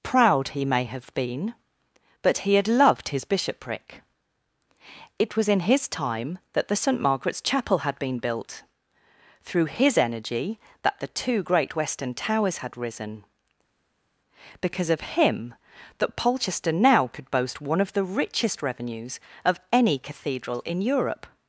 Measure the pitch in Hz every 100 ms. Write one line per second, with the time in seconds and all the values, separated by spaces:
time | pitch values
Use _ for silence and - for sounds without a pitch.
0 | - 254 226 143 135 143 139 127 123 127
1 | - - 123 127 202 - _ _ _ _
2 | _ _ 185 - 196 196 202 240 277 123
3 | - 139 - 196 - - - 110 - -
4 | _ _ _ _ _ _ _ _ - -
5 | - _ 220 220 208 202 170 277 - -
6 | 135 113 127 180 _ - - 202 - 262
7 | 139 135 - - - 269 - 180 147 -
8 | 135 123 120 117 - - _ _ _ _
9 | _ _ _ _ - 180 160 - 277 196
10 | 117 117 110 120 165 220 - _ - -
11 | 139 - - 233 170 180 139 160 151 -
12 | 127 123 - 220 202 - 123 - 120 -
13 | 107 107 _ _ _ _ _ _ _ _
14 | _ _ _ _ - - 180 - 165 160
15 | - - 247 110 120 - _ - - _
16 | - - 240 254 - - 170 160 254 214
17 | 127 - 135 131 127 - 147 165 196 202
18 | 185 202 - - 220 - 139 - 123 113
19 | 120 - - - - 175 _ 247 226 139
20 | - - 147 127 - 123 - 175 208 277
21 | 131 - - _